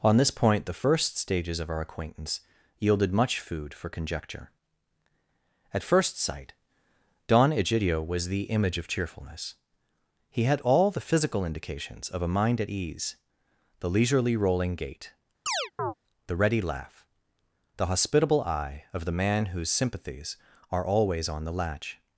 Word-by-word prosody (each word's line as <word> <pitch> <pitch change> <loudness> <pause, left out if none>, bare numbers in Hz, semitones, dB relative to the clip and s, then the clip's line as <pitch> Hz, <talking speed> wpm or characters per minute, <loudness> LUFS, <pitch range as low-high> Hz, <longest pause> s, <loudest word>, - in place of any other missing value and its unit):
On 110 +1 +7
this 135 +2 +6
point 105 -3 +3
the - - -8
first 160 +4 +3
stages 85 -3 -1
of 85 - -6
our 80 -1 -3
acquaintance 80 -1 -6 0.4
yielded 105 -2 +3
much 120 +5 +3
food 75 -4 -8
for - - -10
conjecture. 80 -2 -7 1.2
At - - -2
first - - +4
sight 70 -1 -3 0.7
Don 125 +5 +7
Egidio 100 - +1
was 90 +1 -2
the 100 +1 -1
image 100 -5 0
of 85 - -6
cheerfulness. - - -6 0.7
He 115 - -1
had 140 +4 +3
all 135 +12 +6
the 190 - -7
physical 155 - +2
indications 80 -2 -7
of 90 - -5
a 85 0 -1
mind 110 +4 +2
at 105 - -3
ease: 95 -6 -5 0.6
the 90 - -3
leisurely 120 +4 +3
rolling 90 -4 +1
gait, - - -10 1.2
the 90 - -3
ready 105 +4 +3
laugh, 80 -6 -8 0.7
the 90 - -1
hospitable 150 - +4
eye 75 +1 -5
of 90 -3 -5
the 85 0 -3
man 105 +1 +1
whose 85 -2 -3
sympathies 125 +3 -2 0.3
are 90 0 -1
always 95 -5 +2
on 75 0 -6
the 80 - -5
latch. 85 -5 -5
95 Hz, 150 wpm, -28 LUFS, 85-115 Hz, 1.2 s, On